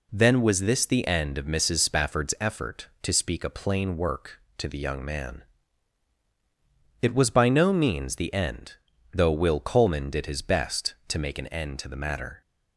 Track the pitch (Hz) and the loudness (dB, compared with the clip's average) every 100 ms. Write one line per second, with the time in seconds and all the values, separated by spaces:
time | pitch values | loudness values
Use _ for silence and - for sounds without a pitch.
0 | _ 104 117 127 113 95 98 131 - 127 | _ 4 4 6 4 4 2 0 2 0
1 | - 87 73 69 71 78 - 82 - 78 | 2 0 0 -4 -2 0 0 0 0 0
2 | 73 78 71 - 107 - 57 - - _ | 0 -2 -4 -4 -4 -4 -10 -10 -20 _
3 | - - - 82 - - - 98 98 82 | -2 -2 -2 -4 -4 -6 -2 -2 -2 -2
4 | 85 67 - - _ - 73 71 69 67 | -2 -4 -12 -20 _ -10 -8 -6 -6 -6
5 | 67 76 64 62 - _ _ _ _ _ | -6 -8 -8 -12 -20 _ _ _ _ _
6 | _ _ _ _ _ _ _ _ _ _ | _ _ _ _ _ _ _ _ _ _
7 | 123 117 131 127 120 139 185 190 143 76 | 0 2 4 6 6 6 4 4 2 0
8 | 67 - 85 98 82 58 - - _ _ | -6 -4 -2 -2 -2 -4 -16 -20 _ _
9 | _ 90 85 78 85 76 - 123 110 76 | _ 2 4 4 2 2 2 4 4 2
10 | 69 73 76 71 - 90 60 - - - | -4 -6 -4 -8 0 0 0 -6 -8 -10
11 | - - 73 67 67 82 76 67 67 67 | -6 -4 -4 -6 -8 -6 -6 -8 -10 -6
12 | 73 69 60 - _ _ _ | -4 -4 -8 -14 _ _ _